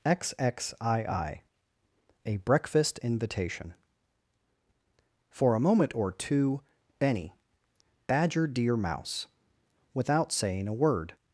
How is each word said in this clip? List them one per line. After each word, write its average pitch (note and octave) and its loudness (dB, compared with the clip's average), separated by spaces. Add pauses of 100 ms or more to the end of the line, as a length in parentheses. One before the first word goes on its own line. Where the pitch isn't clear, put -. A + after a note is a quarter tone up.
XXII A#2 -2
A - -10
BREAKFAST D3+ 2
INVITATION G#2+ -4 (1600)
For B2 4
a A2+ 2
moment F3 4
or G2+ 0
two C#3 -2 (380)
Benny G#2+ 0 (720)
Badger D#3+ 0
deer A#2+ 0
mouse E2+ -4 (680)
without D3 0
saying G2 -2
a A2 -4
word. A#2 0 (180)